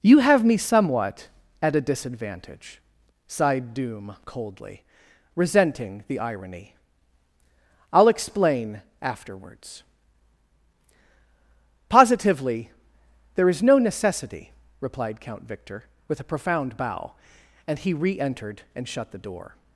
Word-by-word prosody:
"You 260 +8 +10
have 280 -2 +6
me 230 -1 +5
somewhat 195 - 0 0.3
at 155 0 +1
a 150 - +3
disadvantage," 120 - -9 0.5
sighed 130 -5 -2
Doom 110 -6 -9
coldly, 110 -7 -13 0.5
resenting 155 - +1
the - - -6
irony. 95 -6 -10 1.2
"I'll 195 +6 +8
explain 145 - 0 0.2
afterwards." 95 0 -11 2.1
"Positively, 195 - +4 0.6
there 180 0 +4
is 180 0 -1
no 270 +4 +7
necessity," 210 - -2 0.3
replied 110 - -8
Count - - -14
Victor, - - -14 0.2
with 155 -1 -5
a - - -11
profound 155 -6 -4
bow, - - -7 0.5
and 150 - -3
he 185 -1 -2
re 185 +5 -2
entered 125 -7 -7
and 125 0 -10
shut 120 -2 -9
the - - -14
door. 90 -2 -15
140 Hz, 110 wpm, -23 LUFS, -, 2.1 s, You